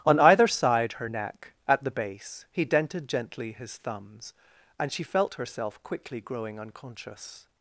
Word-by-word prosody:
On 155 0 +7
either 235 +5 +10
side 115 - +2
her 115 - -7
neck, 110 -3 -8
at 140 0 +4
the 135 - -3
base, 100 -3 -8
he 170 - 0
dented 155 -1 0
gently 120 -1 -5
his 115 0 -12
thumbs, 105 +1 -11 0.5
and 145 -2 -3
she 170 - -3
felt 195 +4 0
herself 115 -3 -7
quickly 120 -4 -8
growing 110 -4 -8
unconscious. 110 +2 -14
120 Hz, 160 wpm, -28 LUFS, 110-145 Hz, 0.5 s, either